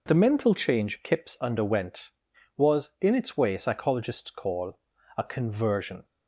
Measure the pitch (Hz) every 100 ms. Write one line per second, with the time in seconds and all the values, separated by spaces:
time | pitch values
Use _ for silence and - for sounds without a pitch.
0 | - 160 226 285 240 190 - 117 104 -
1 | - 156 - - 127 113 104 107 92 -
2 | - _ _ _ _ - 147 147 - _
3 | 190 247 - - 113 95 - 110 - 127
4 | 117 - - - 98 90 90 - _ _
5 | _ - - - 117 104 110 101 - 92
6 | _ _